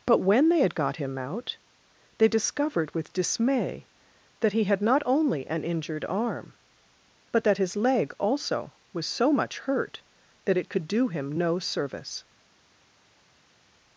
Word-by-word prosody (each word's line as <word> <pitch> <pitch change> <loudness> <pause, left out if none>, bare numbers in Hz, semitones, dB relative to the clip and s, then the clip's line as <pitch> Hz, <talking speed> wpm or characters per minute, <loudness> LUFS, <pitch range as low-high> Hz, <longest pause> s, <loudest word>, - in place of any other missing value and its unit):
But 235 - +6
when 230 - +5
they 335 -3 +5
had - - +2
got - - -1
him 135 -3 -4
out, 145 - -5 0.6
they 220 - +7
discovered 225 - 0
with 160 -2 -5
dismay 230 +8 0 0.5
that 220 -3 +2
he 220 0 +3
had 200 -1 +1
not 255 +7 +4
only 260 - +2
an 160 -1 -3
injured 160 -2 -3
arm, 220 +6 -3 0.8
but 230 -1 +3
that 205 -3 +4
his 190 -1 0
leg 245 +4 +2
also 260 +8 -1 0.2
was 170 -3 -4
so 245 - +2
much 290 - 0
hurt 270 0 -3 0.4
that 190 -3 +3
it 180 - -2
could 185 -5 -3
do 235 +9 +2
him 150 - -4
no 170 0 +1
service. 145 -6 -4
205 Hz, 150 wpm, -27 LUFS, 165-245 Hz, 0.8 s, they